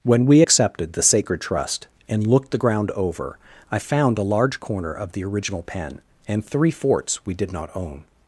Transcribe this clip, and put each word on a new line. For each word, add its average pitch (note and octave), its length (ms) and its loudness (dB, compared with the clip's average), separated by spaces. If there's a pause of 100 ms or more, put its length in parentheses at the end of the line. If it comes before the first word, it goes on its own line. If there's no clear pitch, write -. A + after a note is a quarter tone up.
When A#2+ 220 4
we C#3+ 160 8
accepted F#2+ 540 2
the E2+ 100 -2
sacred F#2+ 380 2
trust - 480 -4 (200)
and G#2+ 160 0
looked B2+ 280 -2
the - 40 -2
ground G#2+ 340 0
over, E2+ 460 -6 (320)
I A2 100 -2
found C#3+ 380 2
a G#2 60 -2
large G#2+ 380 0
corner F2+ 320 -6
of F#2+ 180 -8
the F#2 140 -6
original G2 360 -4
pen D#2+ 400 -10 (240)
and G#2+ 200 -2
three D#3 260 2
forts - 540 -2
we G2 80 -6
did F#2 180 -4
not D#2+ 240 -8
own. D#2 300 -8 (240)